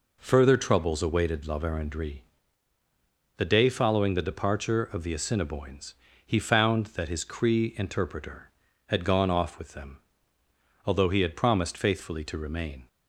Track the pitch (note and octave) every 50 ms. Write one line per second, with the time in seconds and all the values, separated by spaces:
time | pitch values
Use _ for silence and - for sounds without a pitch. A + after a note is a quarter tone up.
0 | _ _ _ _ - - B2+ C3 C3 C3 C3+ B2+ - - A2+ F2+ D#2+ E2+ D#2+ D#2
1 | F2+ D#2+ D#2 F2 E2+ D#2+ E2 D2+ D2 D2+ D2+ D2 E2 E2 D#2+ D#2+ D#2 D2+ D2 D#2+
2 | E2 D2 C#2 C#2+ _ _ _ _ _ _ _ _ _ _ _ _ _ _ _ _
3 | _ _ _ _ _ _ _ - G#2 E2 G#2 G#2+ A#2+ B2+ B2 - B2+ A2 A2 G#2+
4 | G2+ G2+ F#2+ F2+ E2 - - - - G2 G#2 G#2 - - A2+ A2+ A2+ - - F#2
5 | D#2+ F2 D#2+ D2+ - - A#2+ G#2 E2+ D#2 D#2 C#2+ C#2 C2+ C2+ C2+ - - - _
6 | _ _ _ _ _ _ A#2 G#2+ - - A#2+ A2 A2 A2+ A2+ A2 G#2+ - - -
7 | E2+ D#2 F2 E2 - - - - A#2+ A#2 A2+ A2+ A2+ A2+ - - G2 F2 - G2+
8 | F2+ D#2+ - D#2 - D2 - - - _ _ _ _ _ _ _ _ - A2 G2
9 | F2 G2 F#2+ F#2+ F#2+ F#2+ F2 F2 E2+ E2 - - E2 - - - C#2+ C#2 C#2 -
10 | _ _ _ _ _ _ _ _ _ _ _ _ _ _ _ _ _ - F#2+ G2
11 | G2 F2 F#2+ G2+ F2+ E2 - - - A#2+ A2+ F#2+ E2+ - - - - G#2 F#2 -
12 | - - E2 D#2 D#2 - - D#2+ D#2 D2 D2+ E2 E2+ D#2 C#2 C2 B1+ _ _ _
13 | _